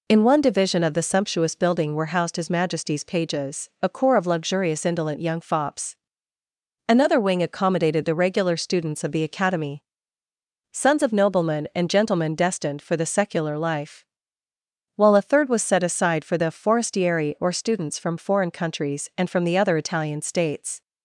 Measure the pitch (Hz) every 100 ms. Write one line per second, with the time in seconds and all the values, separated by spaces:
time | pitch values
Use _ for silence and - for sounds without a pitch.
0 | _ 220 220 294 277 196 190 180 165 160
1 | 160 190 202 180 160 - 180 170 151 151
2 | 156 175 170 - 160 175 180 165 - 147
3 | - 175 165 151 139 147 - _ 185 -
4 | 262 240 175 170 160 190 180 156 175 170
5 | 156 151 165 165 - 160 143 - - -
6 | _ _ _ _ _ _ _ _ - 240
7 | 302 302 196 180 165 - 190 185 160 156
8 | 147 160 185 190 180 165 - 185 160 151
9 | 156 160 156 - 190 180 147 143 _ _
10 | _ _ _ _ _ _ _ - 262 294
11 | 269 208 202 185 165 151 151 180 175 196
12 | 220 180 156 160 180 - 151 143 - 165
13 | 165 - 208 175 151 147 165 151 151 -
14 | _ _ _ _ _ _ _ _ _ -
15 | 214 202 - 285 277 233 - 185 175 -
16 | 180 160 - 196 165 - 208 233 226 202
17 | 175 170 151 - 175 170 - 220 151 -
18 | 175 165 - 196 175 - 165 - 147 143
19 | - - 180 185 175 180 196 160 - 165
20 | 156 147 - 185 165 139 - - _ _